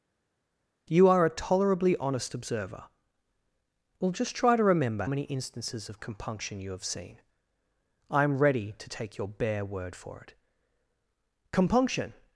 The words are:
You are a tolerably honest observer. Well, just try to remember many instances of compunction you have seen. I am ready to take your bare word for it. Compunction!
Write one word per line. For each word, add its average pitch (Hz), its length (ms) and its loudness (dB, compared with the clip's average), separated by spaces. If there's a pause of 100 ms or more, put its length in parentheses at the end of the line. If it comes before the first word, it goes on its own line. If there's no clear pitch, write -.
(920)
You 180 180 8
are 180 180 6
a 160 40 2
tolerably 185 680 2
honest 135 340 -4
observer. 113 520 -8 (1160)
Well, 185 100 0
just 240 240 -4
try 240 220 4
to 220 80 2
remember 127 420 2
many 139 160 -2
instances 123 680 -8
of 107 120 -16
compunction 107 580 -10
you 95 140 -8
have 92 100 -12
seen. - 380 -10 (880)
I 143 140 2
am 143 140 0
ready 127 400 2
to - 100 -16
take - 280 -10
your 101 120 -6
bare 107 360 -2
word 92 300 -8
for - 260 -16
it. - 140 -20 (1160)
Compunction! 190 640 2 (200)